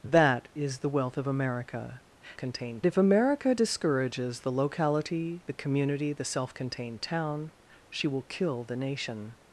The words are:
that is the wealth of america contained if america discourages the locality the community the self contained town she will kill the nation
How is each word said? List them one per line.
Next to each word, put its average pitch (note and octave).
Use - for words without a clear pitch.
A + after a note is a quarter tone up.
that C#3
is C#3+
the D3+
wealth C3+
of C3+
america B2
contained A#2+
if F3
america B3
discourages C3
the C3
locality D3+
the D3
community C#3+
the -
self -
contained A#2+
town D#3
she -
will C3+
kill C3
the A#2+
nation B2